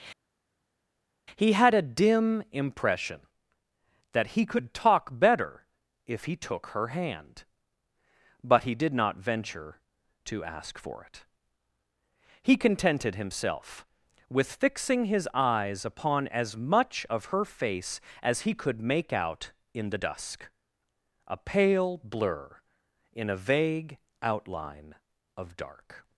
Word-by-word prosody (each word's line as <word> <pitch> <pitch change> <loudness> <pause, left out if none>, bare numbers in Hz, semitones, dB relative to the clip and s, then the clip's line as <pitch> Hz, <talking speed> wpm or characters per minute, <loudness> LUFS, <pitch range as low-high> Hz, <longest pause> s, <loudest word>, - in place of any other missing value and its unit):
He 215 +2 +5
had 245 +3 +8
a 210 - +6
dim 220 - +3
impression 140 -3 -2 0.9
that - - +2
he 225 +1 +1
could 240 +4 -3
talk 215 -6 +5
better 120 - +3 0.4
if - - -7
he - - -4
took - - -8
her 105 +2 -3
hand, 140 - -7 1.0
but - - +6
he 125 -2 -2
did 155 +4 -1
not 105 -5 +1
venture 100 -7 -6 0.4
to - - -7
ask - - -10
for - - -12
it. - - -21 1.2
He 265 +1 +7
contented 175 - +2
himself 100 -3 -6 0.4
with 135 0 +1
fixing 260 -3 +1
his 205 -3 0
eyes 105 -7 +1
upon 145 -3 -1
as 115 -2 -3
much 205 - +1
of 115 - -5
her 195 +2 +2
face 95 - -5 0.2
as 120 0 0
he 220 +1 0
could 135 - -4
make 140 +8 -1
out 80 -2 -3 0.2
in 105 -3 -5
the - - -3
dusk, - - -6 0.8
a - - -6
pale 190 -2 +2
blur 110 -7 -5 0.6
in 115 -2 -6
a 100 - -1
vague 155 +7 0 0.3
outline 75 -9 -5 0.4
of 90 -2 -12
dark. - - -15
135 Hz, 125 wpm, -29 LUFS, -, 1.2 s, had